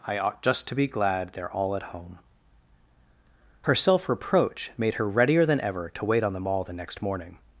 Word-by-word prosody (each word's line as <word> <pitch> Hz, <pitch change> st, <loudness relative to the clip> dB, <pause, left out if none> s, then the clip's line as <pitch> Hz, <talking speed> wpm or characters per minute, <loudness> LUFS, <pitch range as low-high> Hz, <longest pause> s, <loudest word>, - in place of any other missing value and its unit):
"I -, -, -3 dB
ought -, -, -2 dB
just -, -, +2 dB
to -, -, -4 dB
be 140 Hz, +1 st, +2 dB
glad 95 Hz, -7 st, -1 dB
they're 90 Hz, -2 st, -9 dB
all 95 Hz, +1 st, -2 dB
at 95 Hz, -, -8 dB
home." 90 Hz, +1 st, -14 dB, 1.4 s
Her -, -, +3 dB
self 185 Hz, -1 st, +4 dB
reproach -, -, 0 dB
made 110 Hz, -1 st, -1 dB
her 110 Hz, -, -1 dB
readier 125 Hz, +11 st, +5 dB
than 150 Hz, -4 st, +2 dB
ever 90 Hz, -4 st, -5 dB
to 105 Hz, -, -7 dB
wait 115 Hz, +1 st, +2 dB
on 105 Hz, -2 st, 0 dB
them 95 Hz, 0 st, -7 dB
all 95 Hz, -1 st, -1 dB
the 90 Hz, -, -12 dB
next 90 Hz, +3 st, -8 dB
morning. 95 Hz, -3 st, -6 dB
100 Hz, 205 wpm, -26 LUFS, 90-115 Hz, 1.4 s, readier